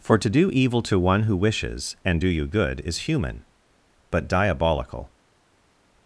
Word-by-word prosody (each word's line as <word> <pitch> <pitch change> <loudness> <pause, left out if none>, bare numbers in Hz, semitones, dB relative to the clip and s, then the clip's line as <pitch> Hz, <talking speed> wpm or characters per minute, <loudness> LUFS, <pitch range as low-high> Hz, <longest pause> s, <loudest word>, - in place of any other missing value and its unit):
For 115 - +4
to 100 - -1
do 175 +8 +4
evil 130 -3 +2
to 100 - +1
one 95 +4 +3
who 110 -3 +1
wishes 105 +4 -2
and 85 -3 +1
do 95 - 0
you 80 -5 -1
good 70 0 -2
is 85 0 -5
human, 155 -6 -3 0.7
but - - -1
diabolical. 80 -5 -1
95 Hz, 160 wpm, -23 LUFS, 80-115 Hz, 0.7 s, For